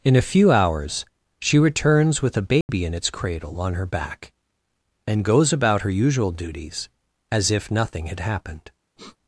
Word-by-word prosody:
In 135 -1 +5
a 125 - +7
few 195 +5 +5
hours 80 - +1 0.4
she 150 - +4
returns 150 0 +3
with 130 - -1
a 110 - 0
baby 100 - 0
in 85 0 -6
its 85 - -2
cradle 85 0 -8
on 90 -1 -3
her 95 +1 -5
back, 90 - -8 0.7
and 105 -1 -1
goes 140 +10 +4
about 110 -10 +2
her 100 - -3
usual 110 0 +1
duties 85 -1 -9 0.4
as 105 -3 +1
if 105 0 -2
nothing 110 -7 -3
had 90 +1 -9
happened. 90 -7 -8
105 Hz, 170 wpm, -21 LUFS, 85-135 Hz, 0.7 s, a